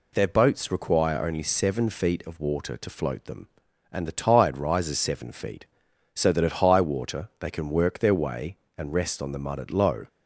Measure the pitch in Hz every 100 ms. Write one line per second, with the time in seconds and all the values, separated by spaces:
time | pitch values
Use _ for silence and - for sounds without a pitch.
0 | _ - 98 110 127 - - 92 - 82
1 | 80 78 82 80 78 - 98 101 117 -
2 | 90 87 - 80 73 71 - 58 - -
3 | 76 60 - 50 - _ _ _ _ 90
4 | 80 - - 117 90 65 73 87 80 73
5 | - 69 60 - 53 - - _ _ _
6 | _ - 95 85 82 - 92 92 82 67
7 | 60 - 110 _ 80 - 73 80 87 -
8 | 104 92 71 60 76 - _ - 73 82
9 | 82 - 69 69 69 69 - 95 98 57
10 | - _